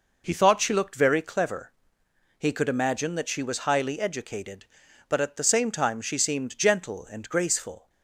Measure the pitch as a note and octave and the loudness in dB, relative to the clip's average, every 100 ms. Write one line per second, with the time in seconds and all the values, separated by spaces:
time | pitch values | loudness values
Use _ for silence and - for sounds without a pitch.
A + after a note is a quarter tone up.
0 | _ _ - E3+ F#3+ G#3 - G3+ G3 B2 | _ _ -6 4 6 6 2 0 -2 2
1 | C#3 D#3 - - F3 F#2 - _ _ _ | 4 4 0 -2 -2 -4 -10 _ _ _
2 | _ _ _ _ D3+ C#3+ C#3+ B2+ C3 - | _ _ _ _ -2 2 0 2 0 0
3 | D3+ E3+ - - B2+ B2+ - C#3+ C3 D3+ | -2 -4 -4 -4 -4 -4 0 0 0 -4
4 | G3+ C#3 - G#2+ G2 G2 - _ _ - | -4 -4 -8 -10 -8 -14 -18 _ _ -20
5 | _ C#3+ C#3+ - C#3 A3+ A#3+ D#3+ B2+ A2+ | _ -2 0 0 2 2 0 0 0 0
6 | - C#3+ - C#3+ B2+ - G3 G3+ D3+ F#2+ | -6 -2 0 0 -4 2 2 4 -2 -10
7 | - G#2+ G#2+ E3+ F3 - - A2 _ _ | -10 -12 -2 -2 0 -2 -4 -14 _ _